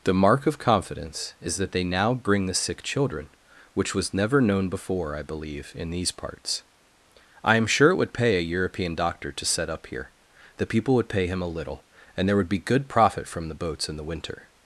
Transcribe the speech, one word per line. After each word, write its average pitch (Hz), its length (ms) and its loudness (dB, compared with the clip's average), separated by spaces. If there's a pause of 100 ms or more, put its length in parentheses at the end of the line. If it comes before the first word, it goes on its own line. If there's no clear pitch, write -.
The 95 120 4
mark 101 320 6
of 151 100 0
confidence 80 800 -2
is 87 180 -4
that 95 160 -2
they 92 100 0
now 92 320 2
bring 101 320 0
the 92 80 -4
sick - 260 -4
children, 78 460 -4 (480)
which - 180 0
was 95 220 -2
never 110 260 4
known 98 260 4
before, 87 480 -4
I 76 60 -8
believe, 76 540 -8
in 82 160 -6
these 87 200 -4
parts. - 520 -8 (800)
I 120 120 4
am 113 120 2
sure 147 240 6
it 190 60 0
would - 160 0
pay 117 240 2
a 85 100 0
European 87 480 -2
doctor 85 360 -4
to - 140 -10
set 80 240 -2
up 80 180 -8
here; 64 240 -10 (460)
the 101 80 -2
people 113 300 2
would 117 120 2
pay 92 200 0
him 92 160 -2
a 85 100 -4
little, 76 320 -8 (320)
and 92 100 2
there 101 80 4
would 95 140 2
be 101 80 0
good 135 300 0
profit - 400 4
from 82 200 -8
the 78 80 -8
boats 78 320 -6
in 78 100 -8
the 76 120 -10
winter. - 400 -10 (160)